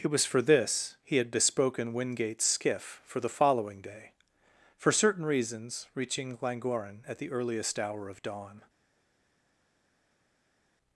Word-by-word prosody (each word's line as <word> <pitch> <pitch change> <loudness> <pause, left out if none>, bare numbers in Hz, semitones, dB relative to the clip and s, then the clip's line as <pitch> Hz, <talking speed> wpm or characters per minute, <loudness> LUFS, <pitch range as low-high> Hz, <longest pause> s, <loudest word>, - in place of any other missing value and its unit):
It 165 - +1
was 145 -2 +4
for 130 - +2
this 150 +6 +4
he 145 - 0
had 120 -2 +1
bespoken 120 -1 +2
Wingate's 120 -3 -2
skiff - - +1
for 130 - -5
the 120 - -2
following 115 -7 +2
day; 105 +2 -16 0.7
for - - +3
certain 195 -7 +4
reasons 120 -4 -3
reaching 130 -1 -5
Llangorren 120 -4 -5
at - - -9
the 145 - -8
earliest 120 -4 -3
hour 105 -1 -5
of 100 - -16
dawn. 100 +1 -11
120 Hz, 130 wpm, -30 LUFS, 110-130 Hz, 0.7 s, was